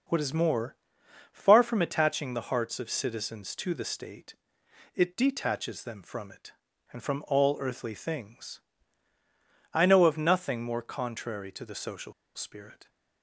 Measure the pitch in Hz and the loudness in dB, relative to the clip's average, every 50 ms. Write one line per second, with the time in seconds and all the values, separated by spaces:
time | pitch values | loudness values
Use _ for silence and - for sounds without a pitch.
0 | _ - 170 156 151 131 139 160 165 165 135 113 113 127 - _ _ _ _ _ | _ 0 0 0 0 -2 0 0 2 2 2 0 -2 -4 -8 _ _ _ _ _
1 | _ _ - - - _ _ - - - 208 240 240 - - 208 175 - - - | _ _ -20 -20 -20 _ _ 2 8 10 10 10 10 6 2 0 0 0 2 2
2 | 156 156 - - 147 127 123 120 107 - 131 123 117 - - - 117 - - - | 2 2 2 -2 -6 -4 -6 -6 -4 -2 0 0 0 -2 -4 -8 -6 -6 -6 -4
3 | - 123 110 110 101 - 113 107 98 - - - - 185 165 135 113 - - - | -4 -4 -4 -4 -6 -8 -10 -10 -12 -12 -12 -8 -6 -6 -4 -4 -4 -6 -6 -8
4 | - 98 101 113 - - - _ _ _ _ _ _ _ _ - - - _ - | -10 -12 -12 -14 -18 -20 -20 _ _ _ _ _ _ _ _ -20 -20 -14 _ 0
5 | 175 175 _ - 247 277 269 - - 127 110 101 - - 104 - - 123 110 101 | 0 0 _ 0 0 0 0 0 -2 -2 -2 -2 -4 -8 -8 -8 -10 -10 -12 -12
6 | 87 - - 120 104 98 95 - _ - - _ _ _ _ _ _ _ - 127 | -14 -10 -10 -10 -10 -10 -16 -20 _ -20 -20 _ _ _ _ _ _ _ -14 -8
7 | - - 139 143 - - 143 139 139 143 143 - 139 131 120 - - 117 107 - | -4 -4 -4 -4 -2 0 2 4 4 4 2 0 -4 -6 -6 -6 -8 -10 -10 -8
8 | - 160 160 139 104 101 120 _ - - - - _ _ _ _ _ _ _ _ | -6 -6 -6 -6 -8 -14 -18 _ -16 -16 -16 -18 _ _ _ _ _ _ _ _
9 | _ _ _ _ _ _ _ _ _ _ _ _ _ _ - 156 175 185 190 190 | _ _ _ _ _ _ _ _ _ _ _ _ _ _ 0 2 6 8 8 8
10 | 180 165 135 156 151 160 185 180 - - 123 117 117 120 117 120 117 - - - | 8 6 4 2 2 2 2 2 0 -6 -6 -4 -4 -4 -4 -6 -6 -8 -8 -6
11 | 127 120 117 - - 123 110 101 98 98 - - 120 110 101 - - 113 101 92 | -6 -6 -6 -8 -8 -8 -8 -8 -8 -12 -12 -12 -12 -12 -10 -8 -8 -8 -8 -8
12 | - - - _ _ _ _ - - - - 104 101 107 - _ - _ _ _ | -12 -14 -16 _ _ _ _ -12 -12 -12 -12 -16 -16 -16 -20 _ -20 _ _ _
13 | _ _ _ _ | _ _ _ _